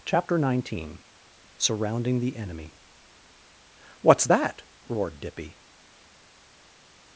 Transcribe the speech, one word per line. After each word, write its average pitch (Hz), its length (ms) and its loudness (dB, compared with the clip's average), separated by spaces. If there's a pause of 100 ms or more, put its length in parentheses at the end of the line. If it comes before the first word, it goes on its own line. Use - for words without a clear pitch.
CHAPTER 175 360 0
nineteen 123 640 -2 (540)
SURROUNDING 117 640 0
THE 123 160 -4
ENEMY 80 360 -10 (1300)
"What's - 280 6
that?" 226 380 0 (240)
roared 90 320 -4
Dippy. 78 360 -10 (1600)